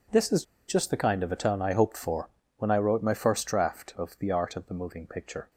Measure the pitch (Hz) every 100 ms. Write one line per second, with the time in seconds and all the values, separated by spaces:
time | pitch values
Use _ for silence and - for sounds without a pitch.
0 | _ 220 - 196 - _ - 185 - -
1 | 113 98 87 104 110 101 95 95 107 -
2 | - 80 - _ _ _ 107 104 104 110
3 | 110 104 117 104 - 104 87 - - -
4 | 87 - 98 90 87 - - 90 90 85
5 | 82 - - - -